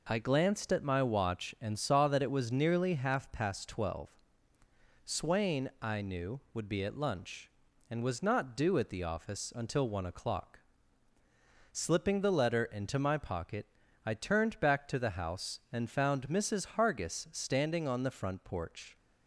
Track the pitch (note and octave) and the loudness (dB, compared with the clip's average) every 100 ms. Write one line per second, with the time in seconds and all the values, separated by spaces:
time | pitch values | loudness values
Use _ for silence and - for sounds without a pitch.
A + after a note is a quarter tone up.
0 | - A2+ B2 C#3+ F#3 G#3 - F#3 C#3+ C3+ | -2 -2 4 4 4 2 0 0 2 2
1 | B2+ G#2 F2+ F2 - - A2 G#2+ - C#3 | 4 4 2 0 -6 -8 -6 -4 4 4
2 | D3 C#3 C3 C3+ A#2 B2+ D#3+ F3 F#3 D#3 | 6 4 2 0 0 2 4 4 2 0
3 | C3 C3+ - - G#2 G2 - - G2 D#2 | 0 -2 -4 -2 -2 -2 -8 -2 -2 -2
4 | - _ _ _ _ _ _ _ - _ | -10 _ _ _ _ _ _ _ -20 _
5 | - - D3+ F#3+ G3+ C#3+ C3+ _ A2+ G#2 | -8 -4 2 2 4 2 -2 _ -4 -2
6 | G2+ F2+ F2 C3+ _ A#2 G2+ G#2 G2 A#2+ | -2 -4 -4 -8 _ -8 -2 -2 -2 -2
7 | D3 F2+ - - - _ _ _ _ A2+ | -4 -4 -8 -14 -16 _ _ _ _ -2
8 | B2 A#2+ G3 B3 C3+ A#2 D#3+ F3 G#2+ F#2 | -2 0 2 2 0 0 2 2 0 -2
9 | E2+ E2 - G2+ - B2 A#2 D3 B2+ G2+ | -4 -4 -6 -8 -8 -6 -2 0 0 -2
10 | F2+ - B2 F#2+ - - _ _ _ _ | -4 -4 -4 -4 -6 -20 _ _ _ _
11 | _ _ _ _ _ - - - - E3+ | _ _ _ _ _ -20 -12 -8 2 2
12 | - G3 G3+ F3 A#2+ A#2 A#2 G#2+ G2+ C#3 | 4 2 2 4 4 4 0 -4 -2 0
13 | C#3+ D3+ - F2+ E2 G#2 - _ _ _ | 0 0 -2 -4 -4 -8 -10 _ _ _
14 | - A2 - G#3 A3 - D3 C#3+ - C3+ | -4 -4 2 2 2 2 4 4 0 -2
15 | A#2 F2+ E2 F#2 - - _ A#2+ A#2 - | -2 -2 -4 -4 -8 -10 _ -4 -2 0
16 | C#3 C#3 B2+ F3+ G#3 G#3 - - A3+ C#3+ | 0 0 0 0 0 -2 -2 2 2 2
17 | E2 - - - - C3 D3+ E3+ D3+ B2 | -6 -6 -10 -10 -2 0 2 0 -2 0
18 | B2+ - G2 F#2 - F#2 E2 - - - | -2 -2 -6 -6 -6 -6 -6 -10 -18 -20
19 | _ _ | _ _